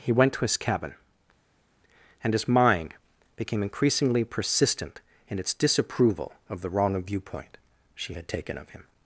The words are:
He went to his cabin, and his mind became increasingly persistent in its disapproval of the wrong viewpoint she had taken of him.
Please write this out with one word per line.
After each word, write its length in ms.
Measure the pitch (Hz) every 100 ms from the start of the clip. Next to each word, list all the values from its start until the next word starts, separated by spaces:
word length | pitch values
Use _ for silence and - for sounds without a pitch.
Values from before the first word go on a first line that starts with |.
He 100 | -
went 220 | 117 135
to 80 | -
his 160 | 117 -
cabin, 380 | - 90 76 - _ _ _ _ _ _ _ _ _ _ _ _
and 100 | 110
his 140 | 110 -
mind 480 | 123 123 90 80 - _ _ _ -
became 260 | 117 110
increasingly 640 | 101 - 143 - 139 120 113
persistent 720 | - - - 139 - 73 - _ _ _
in 100 | 98
its 140 | 90
disapproval 800 | - 147 - - - 120 95 69 - _
of 120 | 92
the 80 | 90
wrong 320 | 95 101 95
viewpoint 560 | 92 98 - - - - _ _ _ -
she 180 | -
had 140 | 85 82
taken 300 | 85 - 71
of 120 | -
him. 140 | - - _